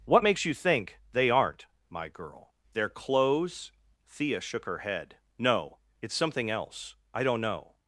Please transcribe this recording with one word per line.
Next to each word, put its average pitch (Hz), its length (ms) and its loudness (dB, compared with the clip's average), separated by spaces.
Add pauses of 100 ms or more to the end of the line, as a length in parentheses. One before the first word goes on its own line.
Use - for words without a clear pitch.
"What 208 200 6
makes 208 220 2
you 156 100 -2
think 139 440 0 (120)
they 127 180 2
aren't, 117 380 2 (240)
my 82 160 -8
girl? 76 460 -18 (200)
Their 107 160 0
clothes?" 135 840 0 (340)
Thea 139 320 -4
shook - 260 -8
her 87 140 -6
head. 92 380 -8 (200)
"No, 110 420 0 (220)
it's 113 140 -10
something 139 340 -2
else. - 460 -8 (180)
I 123 120 -2
don't 120 160 0
know." 98 340 -6 (120)